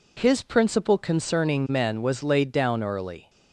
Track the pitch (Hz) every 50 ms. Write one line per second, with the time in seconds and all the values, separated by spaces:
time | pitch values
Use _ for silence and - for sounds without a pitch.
0 | _ _ _ - - 247 277 240 - _ - 240 226 214 - 220 - - 202 190
1 | - - 165 165 - - 170 165 160 156 147 139 135 131 135 131 120 110 107 110
2 | 113 127 131 120 143 147 143 143 143 131 - 143 131 123 117 113 110 101 101 98
3 | 92 92 87 80 - _ _ _ _ _